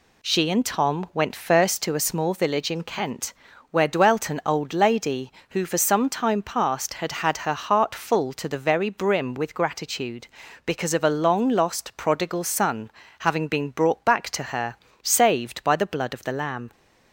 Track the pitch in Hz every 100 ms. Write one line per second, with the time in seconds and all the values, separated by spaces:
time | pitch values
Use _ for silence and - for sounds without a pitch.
0 | _ _ - - 156 196 247 - 143 151
1 | 185 160 156 - - 170 185 - - 151
2 | - 165 160 185 160 143 - 165 165 -
3 | 180 117 - - - - _ 165 151 165
4 | 202 226 - 151 - 151 143 165 208 226
5 | 156 131 131 - _ 190 180 175 - 202
6 | 262 - 233 208 - 247 156 131 - -
7 | 160 - 165 156 - 147 - 208 220 -
8 | - 220 131 - 156 139 139 160 208 196
9 | 190 190 131 123 156 - 160 - 156 -
10 | 123 120 - - - - - 165 170 160
11 | 151 151 165 185 254 214 170 - - -
12 | - 151 175 175 - - 190 113 110 -
13 | - _ 170 156 151 151 143 - 160 -
14 | - 233 - - - 123 117 - _ _
15 | - - 233 143 120 - - 156 202 147
16 | 127 135 - 135 147 127 120 _ _ _
17 | _